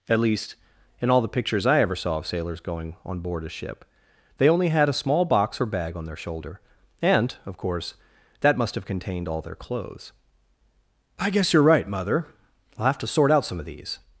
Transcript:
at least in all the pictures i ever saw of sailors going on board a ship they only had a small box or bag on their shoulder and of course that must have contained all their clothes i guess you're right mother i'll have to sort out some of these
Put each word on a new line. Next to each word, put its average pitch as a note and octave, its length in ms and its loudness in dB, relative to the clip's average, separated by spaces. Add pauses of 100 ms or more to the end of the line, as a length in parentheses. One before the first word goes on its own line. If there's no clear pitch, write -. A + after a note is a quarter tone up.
at A2+ 100 4
least A2 360 0 (440)
in B2 100 0
all B2+ 120 6
the A2+ 80 -4
pictures G#2+ 360 -2
i C#3+ 160 6
ever F#2 140 2
saw E2 220 -2
of D#2+ 100 -6
sailors E2+ 320 -4
going E2 360 -6 (100)
on F2+ 140 -6
board E2+ 240 -4
a D#2+ 60 -8
ship - 360 -10 (520)
they C3+ 120 6
only F3 200 4
had D#3 200 4
a C#3 40 0
small D3 300 0
box A2+ 380 2
or A#2+ 60 0
bag E2+ 280 -4
on E2 100 -6
their D#2+ 100 -8
shoulder D#2+ 460 -10 (380)
and C#3 360 2 (100)
of F#2+ 120 -10
course F2 360 -4 (460)
that C#3+ 180 4
must A#2 160 0
have G2+ 140 -6
contained F2+ 400 -4
all D#2+ 120 -4
their E2 200 -10
clothes - 540 -10 (1040)
i F#3+ 100 -2
guess G3 240 2
you're D#3 80 6
right C#3+ 260 4
mother G2+ 380 -2 (500)
i'll A2 120 -2
have C#3+ 120 0
to - 80 -6
sort C#3+ 220 4
out D3 160 4
some F2 140 -6
of D2+ 80 -8
these - 320 -12 (200)